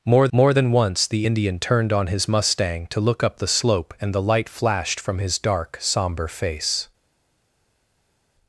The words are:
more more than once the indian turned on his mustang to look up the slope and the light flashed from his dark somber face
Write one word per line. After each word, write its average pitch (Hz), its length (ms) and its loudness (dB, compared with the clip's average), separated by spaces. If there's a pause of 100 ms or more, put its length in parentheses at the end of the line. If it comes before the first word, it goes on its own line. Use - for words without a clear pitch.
more 127 260 6
more 131 220 6
than 131 200 4
once 110 340 2
the 110 220 -2
indian 104 340 0
turned 113 320 0
on 101 160 0
his 98 200 -2
mustang 92 600 -2
to - 120 -4
look 113 220 0
up 110 160 -2
the 98 100 -4
slope 101 520 0
and 101 140 -4
the 98 80 0
light 110 260 0
flashed 101 520 -2
from 95 180 -4
his 92 200 -4
dark 92 420 -4
somber 87 480 -2
face - 600 -6 (1600)